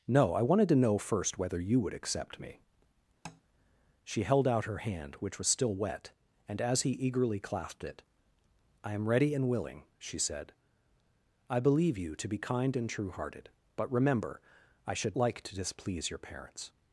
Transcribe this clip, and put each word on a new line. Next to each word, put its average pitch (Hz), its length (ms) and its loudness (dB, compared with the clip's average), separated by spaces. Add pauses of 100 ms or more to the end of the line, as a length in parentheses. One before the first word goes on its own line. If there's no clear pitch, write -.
"No, 117 260 4
I 95 80 2
wanted 180 280 6
to 156 60 8
know 117 220 6
first - 400 -2
whether 90 220 -2
you 104 200 2
would 95 140 -2
accept - 460 -6
me." - 200 -14 (1400)
She - 200 -2
held 131 240 4
out 117 180 2
her 101 140 -6
hand, 82 360 -6
which - 220 -6
was 95 100 -4
still 113 260 2
wet, 95 380 -4 (360)
and 104 140 -4
as 123 200 0
he 135 100 0
eagerly 123 480 0
clasped - 440 -8
it: 73 200 -10 (800)
"I 104 100 -4
am 107 140 -2
ready 139 260 4
and 131 160 0
willing," 73 360 -2 (120)
she - 220 -10
said. 76 340 -4 (960)
"I 123 100 2
believe 143 380 4
you 80 180 -4
to - 120 -8
be 107 100 -2
kind 127 380 0
and 117 120 -2
true 104 220 -4
hearted. - 400 -10 (260)
But 110 160 -2
remember, 123 480 2 (460)
I 98 80 -2
should 107 240 -2
like 120 280 0
to - 120 -12
displease 92 540 -6
your 80 100 -8
parents." - 520 -14 (220)